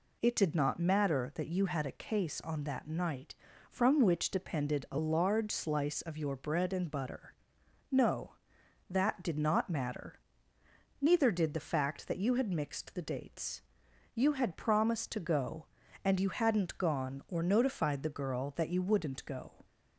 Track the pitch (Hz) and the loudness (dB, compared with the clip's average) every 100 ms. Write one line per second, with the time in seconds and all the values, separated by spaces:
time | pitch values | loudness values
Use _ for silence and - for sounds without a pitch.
0 | _ _ 240 240 185 160 135 - 170 202 | _ _ 0 2 2 4 2 2 2 4
1 | 202 139 127 - 151 175 190 160 147 - | 2 2 0 -4 -4 0 0 0 -4 -8
2 | - 214 165 - 165 156 147 131 - 160 | -4 -2 -2 -4 -6 -4 -4 -6 -4 -2
3 | 175 131 - - - - - - 247 302 | -2 -4 -10 -20 -20 -20 -20 2 4 6
4 | 214 170 - 185 - 156 143 147 - 170 | 4 4 0 -4 -2 -2 0 -2 -2 -4
5 | 156 156 185 220 214 - - 151 147 - | 0 2 2 2 -2 -4 -2 0 0 -4
6 | - 151 147 135 - 160 180 185 170 143 | -8 -4 -4 -4 -2 0 0 -2 -2 -4
7 | 131 - - _ _ _ _ _ _ 262 | -6 -10 -16 _ _ _ _ _ _ 4
8 | 226 123 - - _ _ _ _ _ 185 | 4 2 -6 -14 _ _ _ _ _ 0
9 | 190 - - 151 151 190 - 156 123 - | 0 -2 -4 0 2 2 0 -2 -2 -6
10 | 170 - _ _ _ _ _ _ _ _ | -12 -18 _ _ _ _ _ _ _ _
11 | 285 349 254 170 160 147 - 160 143 - | 4 6 4 4 0 0 -2 0 0 -4
12 | - - 208 247 226 165 143 - - - | -6 -2 0 0 0 -2 -2 -8 -8 -8
13 | 160 139 - - - - _ _ _ _ | -6 -6 -8 -12 -10 -12 _ _ _ _
14 | _ - 285 269 220 - - 214 220 233 | _ 0 2 2 -2 -2 2 2 2 0
15 | - - 165 151 127 - - _ - - | -4 -6 0 0 0 -8 -14 _ -20 -4
16 | 190 190 196 - 226 214 180 - 175 139 | 0 0 0 2 2 2 -2 0 0 0
17 | 131 135 - 170 170 208 254 - 151 143 | -4 -8 -6 -2 2 4 2 0 -2 0
18 | 147 143 135 123 139 - 165 180 185 208 | -4 -4 -2 -2 -2 -2 0 0 2 0
19 | 151 135 - 131 - - - _ _ | 0 -6 -8 -10 -10 -16 -20 _ _